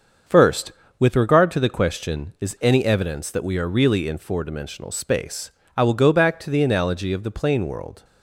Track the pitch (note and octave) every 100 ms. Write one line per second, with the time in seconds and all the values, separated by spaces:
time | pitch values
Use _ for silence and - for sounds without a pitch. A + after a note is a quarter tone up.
0 | _ _ _ F3 G#2 - - _ _ _
1 | B2+ B2+ A2 D#3 F3+ D3+ B2 - F2+ -
2 | - D2+ D#2+ - G2 - B2 C3 A2+ G#2
3 | F2 D2 - - F#2 F#2 F2 G#2 C3+ G2+
4 | D#2 D#2 - F2+ D#2 D2+ C#2+ - - -
5 | - E2+ - - - _ _ - A#2+ A#2
6 | C#3 D#3+ E3 D#3+ - C#3+ C#3+ G2 F2+ F2+
7 | G2 F#2+ G#2+ - D3 C#3 D#2+ A#1 G1+ -
8 | _ _